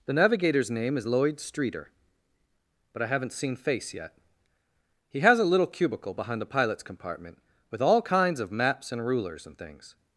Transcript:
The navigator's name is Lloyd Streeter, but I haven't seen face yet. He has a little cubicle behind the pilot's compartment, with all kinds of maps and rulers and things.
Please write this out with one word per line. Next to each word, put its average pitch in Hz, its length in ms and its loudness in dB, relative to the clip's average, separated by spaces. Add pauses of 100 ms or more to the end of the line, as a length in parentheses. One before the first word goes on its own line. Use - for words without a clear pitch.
The 139 60 -2
navigator's 160 580 4
name 117 260 -2
is 110 100 -4
Lloyd 139 360 0
Streeter, 107 500 -6 (1000)
but 113 80 -6
I 110 60 -2
haven't 131 260 -2
seen 127 240 -4
face - 360 -4
yet. 82 200 -12 (960)
He 139 100 -6
has 226 200 6
a 220 40 4
little 180 220 4
cubicle 110 480 -4
behind 107 260 -6
the 107 60 -4
pilot's 120 380 0
compartment, 85 560 -12 (300)
with 113 120 -6
all 208 200 6
kinds 180 380 2
of 104 100 -4
maps 127 440 -2
and 117 120 -4
rulers 104 400 -2
and 78 140 -20
things. 76 380 -16 (200)